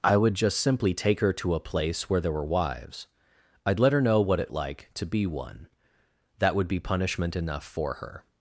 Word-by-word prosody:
I 100 - +6
would 110 +1 +4
just 100 +1 +1
simply 125 -9 +2
take 105 +4 +1
her 100 -3 +4
to 90 -2 -2
a 80 - 0
place 80 +2 -3
where 95 -2 +2
there 85 - -1
were 75 -1 -3
wives. 75 -6 -3 0.6
I'd 100 +1 +1
let 135 +3 +6
her 145 - +4
know 110 -4 +5
what 95 -3 +3
it - - -4
like - - -7
to - - -5
be 105 +3 -1
one. 75 -6 -9 0.7
That - - +4
would 100 -3 0
be 95 -2 -2
punishment 90 -2 -2
enough 80 -5 -4
for - - -4
her. - - -13
95 Hz, 215 wpm, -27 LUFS, 85-105 Hz, 0.7 s, I